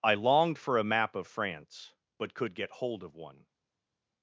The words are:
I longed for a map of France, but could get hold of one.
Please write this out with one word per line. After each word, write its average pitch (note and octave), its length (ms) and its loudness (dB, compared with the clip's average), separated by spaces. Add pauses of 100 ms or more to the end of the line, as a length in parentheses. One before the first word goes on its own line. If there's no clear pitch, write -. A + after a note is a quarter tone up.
I G#2+ 120 6
longed C#3+ 420 4
for C3 200 0
a G#2+ 60 4
map A2 320 0
of F#2+ 120 -6
France, F2 640 -8 (240)
but G#2+ 160 -6
could A2 220 -6
get G2+ 160 -6
hold A#2 320 -6
of E2+ 120 -16
one. D2 300 -16 (760)